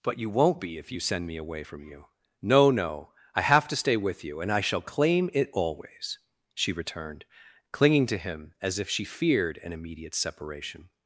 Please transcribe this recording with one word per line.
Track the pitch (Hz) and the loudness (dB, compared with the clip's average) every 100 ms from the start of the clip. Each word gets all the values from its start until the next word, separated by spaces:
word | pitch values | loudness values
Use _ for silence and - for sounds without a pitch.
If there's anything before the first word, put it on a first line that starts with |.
"But | - - | -4 -4
you | 110 | -2
won't | 107 160 170 | 4 4 4
be | 90 80 | -6 -8
if | - | -8
you | 90 | -8
send | - 92 85 | -4 -2 -4
me | 80 | -6
away | 80 78 | -6 -8
from | 73 73 | -10 -14
you. | 73 73 - _ _ _ | -14 -18 -20 _ _ _
No, | 98 135 143 | 6 8 8
no; | 120 85 76 73 _ _ 95 | 6 0 -4 -12 _ _ -2
I | |
have | 92 147 147 | 6 4 4
to | |
stay | 151 143 113 | -2 0 2
with | 98 87 | 0 -4
you, | 76 73 | -8 -6
and | 92 | 0
I | 104 | 0
shall | 98 92 | 0 -2
claim | - - 151 175 180 | -4 0 2 2 0
it | 139 - | 0 0
always," | 98 82 73 - - - - _ _ _ | 0 -2 -4 -14 -12 -12 -12 _ _ _
she | - - | -6 -4
returned, | 85 85 85 78 78 - - - _ _ | -4 -8 -8 -10 -12 -18 -20 -20 _ _
clinging | - 147 151 131 | 2 4 4 2
to | 101 | -2
him | 92 78 76 _ | -4 -8 -12 _
as | 98 92 | -4 -4
if | 98 | -4
she | - 101 | -6 -8
feared | - 165 123 87 76 | -2 0 2 0 -4
an | 85 | -10
immediate | 82 82 80 80 | -10 -10 -12 -8
separation. | - - - 76 73 - - 90 _ | -6 -6 -6 -10 -10 -12 -14 -20 _